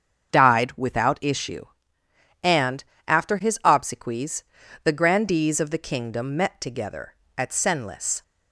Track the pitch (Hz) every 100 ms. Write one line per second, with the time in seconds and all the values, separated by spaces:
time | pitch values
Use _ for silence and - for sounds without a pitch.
0 | _ _ _ 151 131 117 127 - 127 117
1 | 117 151 147 131 - 85 - _ _ _
2 | _ _ _ _ 180 165 127 135 - _
3 | - 160 - 202 214 208 175 143 - -
4 | - 117 143 - _ _ - - - 147
5 | 170 196 214 165 156 151 151 160 - 131
6 | 117 113 135 143 202 _ 135 120 101 78
7 | 60 _ _ - 127 - 202 160 104 -
8 | - - _ _ _